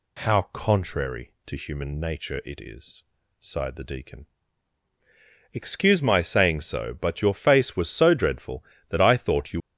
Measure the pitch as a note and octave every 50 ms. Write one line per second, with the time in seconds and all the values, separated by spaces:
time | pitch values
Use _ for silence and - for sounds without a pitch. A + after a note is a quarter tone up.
0 | _ _ _ - - A2 G#2+ G2+ F#2 _ - - - - G#2+ G2 F2+ - - D2+
1 | C#2 C2 B1 A#1 C2 _ _ _ _ - - D2 - - D2+ C#2+ C#2+ C#2+ D2 D2+
2 | E2 E2 D#2+ D2 - - C#2+ C2 - C2 C#2 - - - A1 - - - - -
3 | _ _ _ _ _ _ _ _ - - - D2+ C#2 C2+ C2+ D2 C2+ - C#2 C2
4 | C2 - - C2 C#2+ _ _ _ _ _ _ _ _ _ _ _ _ _ _ _
5 | _ _ _ _ _ _ _ _ _ _ _ A#2 - - - - - G3 G3+ E3+
6 | C#3 A2 G2+ F2+ E2+ - - G#2+ F#2+ F2 E2 D2+ - - - B1 A1+ A#1 B1 -
7 | - E2+ - - - G2+ F#2+ - - D3 C#3 C3+ B2 - - - E2+ - - -
8 | D#3+ E3+ E3+ A#2+ F#2+ D2 C2 B1 - - C2 C2 _ _ _ _ _ _ - E2
9 | F#2 A2 B2 B2 - - D#2 C#2+ - - - E2+ - _ _